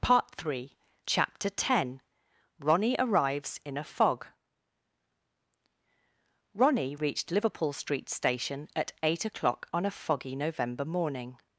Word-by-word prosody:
Part 245 Hz, 0 st, +5 dB
three 140 Hz, -, -5 dB, 0.3 s
CHAPTER 200 Hz, -, +1 dB
ten 175 Hz, -, +1 dB, 0.6 s
RONNIE 180 Hz, -, +4 dB
ARRIVES 145 Hz, -, +2 dB
IN 140 Hz, -1 st, -7 dB
A 145 Hz, -, -3 dB
FOG -, -, +2 dB, 2.3 s
Ronnie 240 Hz, -, +4 dB
reached 150 Hz, +2 st, -2 dB
Liverpool 195 Hz, -7 st, +1 dB
Street 140 Hz, 0 st, -3 dB
Station 140 Hz, +4 st, -1 dB
at -, -, -1 dB
eight 165 Hz, +6 st, +2 dB
o'clock 120 Hz, -, -1 dB
on 170 Hz, +2 st, +1 dB
a 200 Hz, -, +1 dB
foggy 135 Hz, -7 st, -3 dB
November 140 Hz, -3 st, -2 dB
morning. 135 Hz, -7 st, -3 dB
150 Hz, 115 wpm, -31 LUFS, 135-195 Hz, 2.3 s, Part